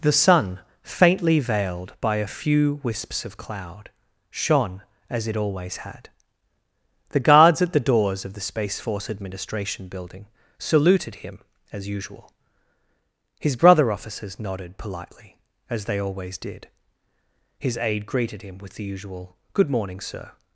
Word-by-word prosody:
The 150 -2 +4
sun, 150 - +5 0.2
faintly 170 -3 +4
veiled 100 -8 -3
by 110 -1 +1
a 105 -2 -3
few 150 -1 +1
wisps 120 -6 -4
of - - -12
cloud, 100 -1 -11 0.4
shone 95 +1 +1 0.3
as 115 -2 -3
it 110 0 -3
always 95 -4 -5
had; - - -14 1.0
the - - +1
guards 155 +6 +9
at 180 -1 +2
the 150 -7 +1
doors 100 -6 +2
of 95 - -9
the 105 - -12
Space 100 0 -3
Force 105 -2 -5
Administration 100 0 -6
Building 95 +1 -11 0.3
saluted 170 +5 +3
him - - -11 0.3
as 100 -1 -8
usual; 100 -1 -9 1.1
his 145 -4 0
brother 155 -4 +8
officers 105 -1 -8
nodded 95 -3 -8
politely, 90 -5 -11 0.3
as 110 -4 -4
they 100 - -2
always 95 -2 -6
did; - - -11 0.9
his 120 -3 -2
aide 105 -1 -2
greeted 115 -4 -3
him 95 -3 -13
with 95 -1 -15
the 105 - -7
usual 95 -2 -10 0.2
"Good 195 -6 +3
morning, 100 -8 -3
sir." - - -9
105 Hz, 145 wpm, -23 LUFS, 95-130 Hz, 1.1 s, guards